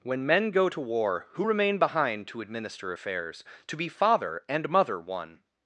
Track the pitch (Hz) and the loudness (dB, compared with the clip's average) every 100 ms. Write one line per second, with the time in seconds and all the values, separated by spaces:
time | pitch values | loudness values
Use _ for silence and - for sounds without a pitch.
0 | 123 131 135 175 220 190 185 170 127 113 | -2 -2 4 4 4 4 2 0 -2 0
1 | 107 90 - - 220 208 202 196 165 160 | 2 0 -4 -4 0 2 2 4 2 2
2 | 135 107 98 117 104 113 107 - 95 87 | 0 -2 -8 -10 -8 -8 -8 -8 -8 -6
3 | 101 92 82 - - - - 156 165 - | -4 -4 -6 -12 -18 -20 -12 -8 -8 2
4 | 208 220 92 82 - 151 151 185 147 92 | 4 4 0 -6 -4 -4 2 2 2 -2
5 | 85 92 80 82 _ _ | -4 -8 -8 -16 _ _